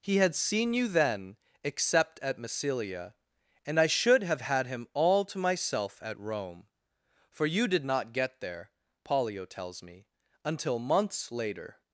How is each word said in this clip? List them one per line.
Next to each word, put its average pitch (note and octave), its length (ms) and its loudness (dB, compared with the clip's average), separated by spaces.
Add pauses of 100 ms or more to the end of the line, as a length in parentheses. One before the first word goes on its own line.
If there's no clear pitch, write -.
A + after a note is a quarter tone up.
He G3 160 2
had F#3 180 4
seen A#3 380 0
you B3 140 0
then A#2 500 2 (260)
except - 580 0
at C3+ 180 -4
Massilia, A2 760 -4 (500)
and D#3 140 2
I D#3+ 80 6
should A#3+ 360 4
have E3 180 -2
had C3 240 0
him B2 280 -8
all F#3 320 4
to G3 120 -10
myself F3+ 640 -2
at A2 180 -8
Rome, G2+ 500 -6 (640)
for - 160 -2
you G3 220 2
did F3 160 2
not B2+ 300 -2
get C3 260 -2
there, F2+ 320 -10 (320)
Pollio G#2+ 420 0
tells F2+ 380 -10
me, F2+ 240 -20 (380)
until D3 340 -2
months E3 520 0
later." G2+ 480 -6 (140)